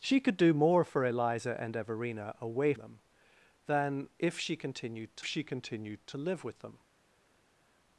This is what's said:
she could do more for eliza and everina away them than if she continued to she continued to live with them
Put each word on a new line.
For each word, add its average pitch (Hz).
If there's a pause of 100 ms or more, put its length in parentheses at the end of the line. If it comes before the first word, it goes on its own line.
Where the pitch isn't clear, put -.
she 269
could 247
do 165
more 165
for 135
eliza 120
and 113
everina 110
away 127
them 110 (680)
than 143 (120)
if 170
she -
continued 113
to -
she -
continued 107
to -
live 165
with -
them 110 (1200)